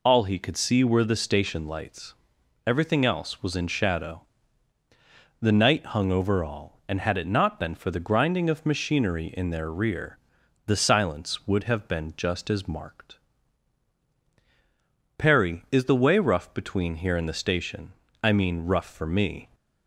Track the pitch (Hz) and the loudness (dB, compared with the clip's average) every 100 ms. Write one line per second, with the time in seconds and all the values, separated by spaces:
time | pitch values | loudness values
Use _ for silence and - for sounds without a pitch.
0 | 127 123 98 92 - 85 - 123 127 117 | 6 4 2 -4 -4 -6 0 2 4 2
1 | 113 110 - 101 98 - 78 78 - - | 2 -2 0 0 0 -6 -8 -10 -12 -16
2 | - _ _ _ _ _ - 123 160 156 | -20 _ _ _ _ _ -2 -2 0 2
3 | 127 82 82 - 95 90 87 - 101 85 | 2 0 -6 -6 -4 -2 -4 -2 0 -2
4 | 80 82 _ _ _ _ _ _ _ _ | -6 -14 _ _ _ _ _ _ _ _
5 | _ - _ _ 113 104 117 156 - 110 | _ -20 _ _ 2 4 4 2 -2 -2
6 | 95 92 95 95 78 76 78 _ - 98 | 2 0 2 0 -2 -8 -16 _ -6 -2
7 | 110 95 82 117 208 220 82 80 95 87 | -2 -2 -2 0 0 -2 -6 -4 -6 -6
8 | 87 107 156 180 170 151 151 143 - 147 | 0 2 2 0 -2 0 -2 -2 0 0
9 | 104 82 80 90 90 82 80 82 113 85 | 2 -2 -6 -4 -4 -2 -6 -2 -2 -2
10 | - - _ _ _ _ - 104 - 107 | -8 -16 _ _ _ _ -2 0 4 4
11 | 92 73 80 - - 101 117 113 - 82 | 2 -4 -10 -8 0 0 0 -4 -2 -4
12 | 80 - 87 90 - 104 98 80 - - | -4 -4 -4 -4 -4 -4 -4 -8 -10 -20
13 | - - _ _ _ _ _ _ _ _ | -20 -20 _ _ _ _ _ _ _ _
14 | _ _ _ _ _ _ _ _ _ _ | _ _ _ _ _ _ _ _ _ _
15 | _ - 156 143 90 85 _ 135 127 131 | _ 0 4 6 4 -2 _ 2 4 4
16 | 131 202 156 90 - - - - 87 82 | 6 4 4 0 0 -8 -4 -2 -2 -2
17 | 90 87 82 78 - 90 - 95 80 - | 0 0 -2 -4 -2 -2 -4 -12 -16 -20
18 | _ _ 110 104 92 85 82 92 - - | _ _ 2 2 2 -2 0 -2 -2 -8
19 | 80 92 98 - - _ _ _ | -2 0 0 -4 -16 _ _ _